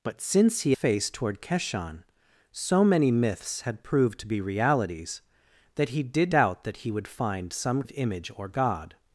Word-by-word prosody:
But - - -7
since 220 +3 +4
he 140 -7 +3
face 105 -5 +2
toward 105 -5 -5
Keshan, 85 - -4 0.5
so 185 +2 +2
many 170 -10 +6
myths 115 -5 0
had 115 -3 -7
proved 130 -8 +2
to 110 - -12
be 110 -2 -2
realities 100 - 0 0.5
that 145 -4 0
he 150 +2 -2
did 155 +7 +1
doubt 145 - +4
that 110 -2 -7
he 115 - -6
would 105 -1 -5
find 95 -7 -5
some 130 +6 -1
of 125 -3 -12
image 110 -11 -4
or 100 - -9
god. 95 -7 -2
115 Hz, 175 wpm, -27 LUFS, 100-140 Hz, 0.5 s, many